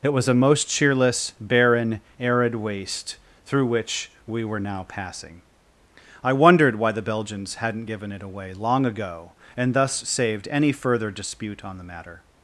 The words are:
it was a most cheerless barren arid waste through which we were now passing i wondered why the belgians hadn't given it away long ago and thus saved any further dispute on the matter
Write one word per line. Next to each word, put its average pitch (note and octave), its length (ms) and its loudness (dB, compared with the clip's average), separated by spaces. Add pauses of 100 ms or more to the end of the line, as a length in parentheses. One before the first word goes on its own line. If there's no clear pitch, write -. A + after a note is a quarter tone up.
it C#3+ 100 2
was B2+ 140 2
a C3 60 4
most C3+ 340 4
cheerless C3 720 2
barren A#2 600 2 (180)
arid B2 360 0
waste G#2 640 -8 (280)
through C3+ 220 0
which A#2 440 -4 (140)
we A2+ 180 -6
were G#2+ 160 -6
now G2+ 280 -6
passing E2+ 560 -14 (800)
i B2+ 100 2
wondered D3+ 420 8
why A2 160 0
the G#2 120 -6
belgians G#2 520 -6
hadn't A2+ 300 -6
given G#2 260 -10
it G2 120 -12
away F#2+ 320 -12
long A#2+ 320 0
ago F#2 460 -6 (260)
and B2+ 160 0
thus C3+ 340 0
saved A2 420 -2
any C#3+ 220 2
further A2+ 380 -2
dispute G#2 560 -10
on F#2+ 100 -12
the F2+ 80 -16
matter E2+ 380 -16 (220)